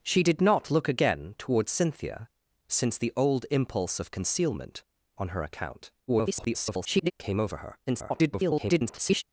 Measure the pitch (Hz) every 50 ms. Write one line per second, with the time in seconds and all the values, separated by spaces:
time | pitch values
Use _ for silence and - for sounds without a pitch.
0 | _ - - 185 170 170 160 - 180 202 208 151 - - 143 160 139 - 131 -
1 | 156 123 85 71 71 85 104 - - - 127 113 107 - - - 175 160 - -
2 | - 69 - - 113 _ _ _ _ _ _ _ _ _ - - 131 120 - -
3 | 120 117 - 123 135 143 139 127 - - 139 135 127 - - 104 90 90 - -
4 | 87 - - 98 92 - - - 175 156 101 73 64 - _ - _ _ _ _
5 | _ _ _ - 98 87 87 92 78 76 - - 95 69 60 - - - _ _
6 | _ - 123 110 113 196 - - - 120 113 - - - 98 92 - - - 196
7 | 160 175 _ _ - - 95 104 110 92 - 71 - - - _ _ - 123 -
8 | - - 135 - 165 147 - - 185 170 156 147 - 101 - 160 123 110 - -
9 | - - 196 - - _